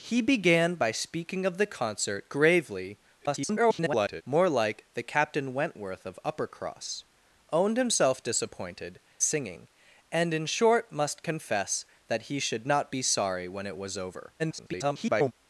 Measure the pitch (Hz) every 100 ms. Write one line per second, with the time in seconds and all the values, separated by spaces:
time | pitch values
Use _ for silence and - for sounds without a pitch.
0 | - 233 226 262 175 165 170 170 117 110
1 | - 165 170 185 190 180 208 - 113 101
2 | - 101 _ 139 156 175 131 95 95 104
3 | _ _ - 139 143 214 233 226 165 127
4 | 101 82 120 151 185 127 107 110 _ -
5 | 117 147 151 156 135 127 156 - 98 92
6 | 95 90 147 - 120 - 85 - - -
7 | _ _ _ _ _ 156 202 226 247 -
8 | 143 131 - - 110 - 92 87 87 90
9 | _ _ - 156 113 85 123 _ _ _
10 | _ 165 170 160 156 - 226 226 - 147
11 | 143 - - 156 - 104 95 - - _
12 | _ 113 107 143 - 117 123 143 - 131
13 | 123 - 98 92 90 98 98 90 98 95
14 | 92 - - _ 160 - - 180 143 143
15 | - - 135 -